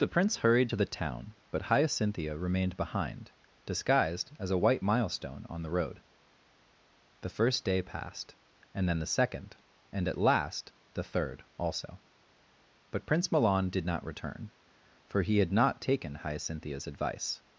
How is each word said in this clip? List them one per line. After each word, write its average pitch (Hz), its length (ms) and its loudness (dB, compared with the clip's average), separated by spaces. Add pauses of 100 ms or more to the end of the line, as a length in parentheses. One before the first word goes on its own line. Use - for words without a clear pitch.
The 113 160 0
Prince 196 200 2
hurried 120 340 4
to 120 80 -2
the 98 100 4
town, 69 480 -6 (160)
but 82 240 0
Hyacinthia 104 640 0
remained 90 400 0
behind 80 540 -4 (340)
disguised 95 720 0
as 95 140 -2
a 95 60 2
white 107 260 2
milestone 101 680 -2
on 82 140 -6
the 80 80 -4
road. 85 300 -2 (1200)
The 92 120 -6
first 123 300 2
day 95 180 2
passed, - 540 -10 (400)
and 95 120 2
then 82 120 2
the 80 80 -2
second, - 480 -2 (380)
and 90 160 0
at - 100 -2
last 95 540 0 (220)
the 87 100 -4
third 76 400 -4 (120)
also, - 440 -6 (920)
but - 160 -4
Prince 170 240 2
Milan 98 380 4
did 90 160 0
not 87 180 -2
return, 80 480 -8 (560)
for 98 160 0
he 104 140 2
had 92 160 4
not 120 280 4
taken 80 340 -2
Hyacinthia's 76 760 -6
advice. - 560 -6 (140)